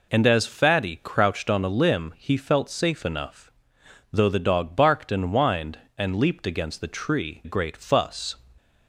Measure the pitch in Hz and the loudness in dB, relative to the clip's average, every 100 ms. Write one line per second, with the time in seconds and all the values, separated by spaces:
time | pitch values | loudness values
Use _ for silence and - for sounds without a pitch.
0 | _ 113 117 117 - - 147 165 101 80 | _ 4 4 4 0 0 2 2 0 -8
1 | - - 101 - - 101 95 104 170 101 | -6 2 2 2 -2 0 0 2 2 0
2 | 82 - - 135 - 143 - - 170 151 | -4 -10 -2 -2 2 0 0 -4 -2 -2
3 | 87 78 69 - - _ _ _ - - | -4 -6 -8 -14 -20 _ _ _ -20 -20
4 | _ 101 104 95 87 90 80 90 151 147 | _ 0 2 2 0 0 0 2 2 2
5 | - 98 90 110 143 90 78 76 _ - | -4 -4 0 0 0 -2 -6 -12 _ -6
6 | 98 95 151 - 101 85 80 - 85 - | -4 0 -2 -2 -6 -6 -8 -8 -10 -8
7 | - 147 80 - 82 98 80 - - 131 | -4 -4 -4 -10 -6 -4 -4 -8 2 2
8 | - - - - - - _ _ | 2 -8 -12 -12 -20 -20 _ _